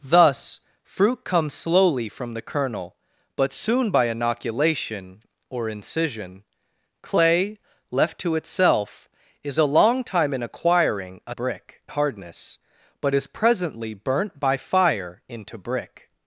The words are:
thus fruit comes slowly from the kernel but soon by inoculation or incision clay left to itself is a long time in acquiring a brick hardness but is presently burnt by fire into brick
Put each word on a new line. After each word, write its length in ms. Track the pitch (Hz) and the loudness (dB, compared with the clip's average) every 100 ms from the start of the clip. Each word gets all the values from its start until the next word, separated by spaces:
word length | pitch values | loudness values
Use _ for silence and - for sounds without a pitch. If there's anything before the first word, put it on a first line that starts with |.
thus 580 | 131 175 160 131 - - _ _ | 6 6 6 4 -6 -8 _ _
fruit 400 | _ - 208 254 | _ 0 0 0
comes 300 | - 180 151 | -2 0 0
slowly 560 | - 165 175 190 131 113 | -4 2 4 4 2 -6
from 240 | - 120 | -8 -8
the 80 | 113 | -8
kernel 540 | - 147 135 107 90 _ _ _ _ | -6 -4 -2 -4 -8 _ _ _ _
but 180 | - 135 | -2 0
soon 400 | - - 247 233 | 0 0 0 2
by 140 | 143 120 | 2 2
inoculation 1160 | 113 120 117 - 113 160 156 - 104 92 98 _ _ _ | 0 -2 -2 -4 0 0 0 -6 -8 -10 -18 _ _ _
or 180 | 127 113 | -6 -6
incision 760 | 107 - 165 160 113 92 95 _ _ _ _ _ _ | -6 -4 -2 -2 -4 -10 -14 _ _ _ _ _ _
clay 560 | - 190 165 170 202 214 _ _ _ | -2 2 4 2 -2 -8 _ _ _
left 260 | 127 160 - | 0 0 -2
to 160 | 170 160 | -2 -2
itself 760 | - - 185 120 104 - _ _ _ _ | -4 2 4 4 -2 -12 _ _ _ _
is 140 | 143 135 | -4 0
a 140 | 143 | 4
long 340 | 151 214 262 240 | 6 4 2 -2
time 280 | 185 147 | 0 0
in 80 | 131 | -2
acquiring 760 | 120 - 170 175 147 104 92 95 - | -6 -2 2 4 2 -2 -6 -12 -12
a 80 | |
brick 520 | 120 123 92 _ _ - | -6 -4 -6 _ _ -8
hardness 720 | 147 147 104 87 - - - _ _ _ _ | -2 -2 -2 -14 -10 -10 -12 _ _ _ _
but 120 | 139 | 0
is 140 | 139 - | 0 -2
presently 680 | - 226 208 175 113 113 | 0 2 2 -2 -4 -8
burnt 460 | 104 - 139 208 143 | -6 -2 -2 -2 -2
by 160 | 135 | -2
fire 680 | 135 - 185 180 110 90 90 - | -2 0 2 2 0 -6 -12 -14
into 300 | 120 104 107 | -14 -12 -12
brick 520 | 101 123 92 - _ _ | -6 -6 -6 -18 _ _